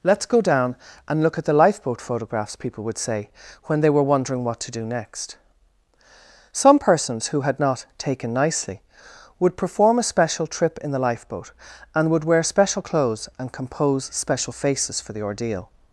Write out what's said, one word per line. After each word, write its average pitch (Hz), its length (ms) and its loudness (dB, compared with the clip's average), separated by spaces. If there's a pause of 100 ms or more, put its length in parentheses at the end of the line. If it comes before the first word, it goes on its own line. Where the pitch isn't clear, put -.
"Let's 202 220 2
go 233 160 4
down 131 360 2 (300)
and 156 140 0
look 156 160 2
at 160 80 -8
the 156 80 2
lifeboat 151 480 4
photographs," 113 540 -4
people 113 300 -10
would 110 120 -4
say, 107 320 -6 (360)
when 151 160 0
they 151 80 6
were 143 120 4
wondering 135 420 0
what 117 180 -4
to - 100 -10
do 117 120 -8
next. 113 540 -10 (1120)
Some 277 280 6
persons 135 480 0
who 147 140 -2
had 135 180 -2
not 135 260 0 (140)
"taken 123 340 -6
nicely" 131 480 -2 (580)
would 180 180 0
perform 208 420 2
a 226 100 -2
special 165 380 0
trip - 320 -2
in 147 100 -8
the 139 100 -2
lifeboat 117 520 -4 (420)
and 156 160 2
would 160 140 2
wear 165 180 2
special 196 400 0
clothes 135 480 -2 (120)
and 131 120 -8
compose 135 540 -2
special - 480 -6
faces - 480 -4
for - 100 -16
the 104 120 -8
ordeal. 101 460 -4 (240)